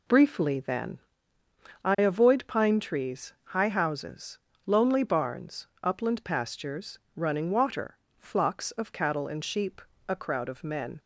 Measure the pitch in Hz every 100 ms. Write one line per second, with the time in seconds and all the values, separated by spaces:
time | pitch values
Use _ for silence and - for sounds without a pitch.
0 | _ 254 285 - 147 139 - 123 113 -
1 | _ _ _ _ _ _ - - 185 196
2 | 202 185 240 262 - 226 214 214 - 147
3 | 131 127 - _ - 185 208 202 165 147
4 | - - - - _ _ - 208 247 262
5 | 269 165 127 127 165 - - _ 180 190
6 | 226 233 - 147 117 - 143 147 - -
7 | _ - 160 151 165 208 269 - - _
8 | _ _ - 202 151 - - - 220 -
9 | 156 147 143 151 - 208 196 - - _
10 | - 180 - 131 123 127 156 151 123 156